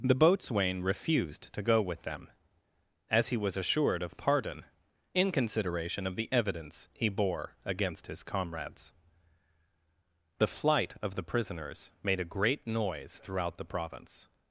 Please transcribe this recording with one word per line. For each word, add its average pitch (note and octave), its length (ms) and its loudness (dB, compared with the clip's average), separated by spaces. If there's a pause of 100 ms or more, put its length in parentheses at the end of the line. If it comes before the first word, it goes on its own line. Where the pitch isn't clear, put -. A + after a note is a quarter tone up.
The B2+ 120 6
boatswain A2+ 640 4
refused F#2+ 720 0
to - 80 -6
go A2 180 4
with F2+ 220 -2
them, D2+ 300 -8 (800)
as A2+ 160 4
he B2 100 -2
was G2+ 180 0
assured F#2+ 460 0
of F2 160 -6
pardon G#2 480 0 (480)
in F#3+ 180 2
consideration F#2 760 0
of F#2+ 80 -2
the A2+ 160 -4
evidence F#2 600 -2
he - 160 -2
bore F#2+ 480 0 (100)
against F#2 420 -4
his D#2+ 160 -8
comrades. E2 680 -6 (1500)
The G#2+ 80 6
flight D3 560 0
of G2 100 -4
the F#2+ 100 -4
prisoners E2+ 680 -4 (100)
made F#2+ 180 2
a F2+ 60 -2
great G#2 400 0
noise F#2+ 540 -2
throughout F2+ 400 -4
the E2 60 -6
province. - 600 -8 (240)